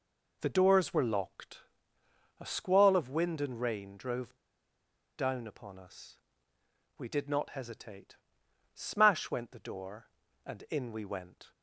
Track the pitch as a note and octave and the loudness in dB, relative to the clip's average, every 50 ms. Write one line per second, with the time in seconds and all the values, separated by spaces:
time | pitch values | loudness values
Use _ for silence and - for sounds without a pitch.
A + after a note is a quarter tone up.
0 | _ _ _ _ _ _ _ _ - D3 - F#3 F#3 F#3+ F#3+ F#3+ F3+ - - D#3+ | _ _ _ _ _ _ _ _ -4 0 4 6 6 8 8 6 4 4 2 2
1 | C3 A#2 A2 G2+ F#2+ - _ - - _ - - - _ _ _ _ _ _ _ | 2 4 2 0 0 -2 _ -20 -18 _ -20 -20 -20 _ _ _ _ _ _ _
2 | _ _ _ _ _ _ _ _ - - - - - F#3 F3+ G3 G3+ G3+ F#3+ F#3 | _ _ _ _ _ _ _ _ -12 -8 -8 -8 -2 4 6 8 8 8 6 4
3 | C3+ B2 C3+ D#3+ E3+ F3 E3 C#3+ C#3+ C3 B2 A2+ B2 A#2+ A2 G2+ G2 G2 G2 G2 | 0 0 -2 0 0 0 0 -2 -2 -4 -2 -2 -2 -2 -2 -2 -6 -10 -14 -10
4 | - B2+ A#2+ B2+ B2+ - _ _ _ _ _ _ _ _ _ _ _ _ _ _ | -6 -4 -4 -4 -6 -8 _ _ _ _ _ _ _ _ _ _ _ _ _ _
5 | _ _ _ - C3+ C3 C3 B2+ A#2 G#2+ - - B2+ G2+ F#2 F#2+ F#2 F2 - - | _ _ _ -2 -2 -2 -2 -2 -6 -10 -12 -12 -14 -14 -14 -14 -18 -18 -18 -20
6 | - - - _ _ _ _ _ _ _ _ _ _ _ _ _ _ _ _ - | -20 -20 -20 _ _ _ _ _ _ _ _ _ _ _ _ _ _ _ _ -10
7 | A2+ A#2 - D3 C3+ C#3 D3 C#3+ - - - C#3 B2 A#2 A2 _ - A2+ G2+ G2 | -10 -2 -2 -2 -2 0 -2 -2 -2 -2 -8 -10 -8 -8 -12 _ -12 -14 -14 -14
8 | F#2 _ - _ _ _ _ _ _ _ _ _ _ _ _ - - - - G#3 | -16 _ -20 _ _ _ _ _ _ _ _ _ _ _ _ -12 -12 -8 2 6
9 | G#3+ G#3 F3 - - - D3 B2 A#2+ - - A2 _ A#2+ G#2 F#2+ F#2+ F#2+ G2+ A2+ | 6 6 6 4 -4 -4 -4 -4 -4 -6 -14 -12 _ -8 -6 -6 -6 -8 -10 -12
10 | - _ _ _ _ _ _ _ _ D3+ B2 G2 - _ E3 C#3+ B2+ A#2+ G#2+ A2 | -16 _ _ _ _ _ _ _ _ -12 -12 -12 -8 _ -4 -4 -4 -4 -6 -6
11 | G#2+ F#2+ G2+ F#2 F2+ F2+ G2 _ - - _ _ | -6 -4 -6 -6 -6 -10 -20 _ -20 -20 _ _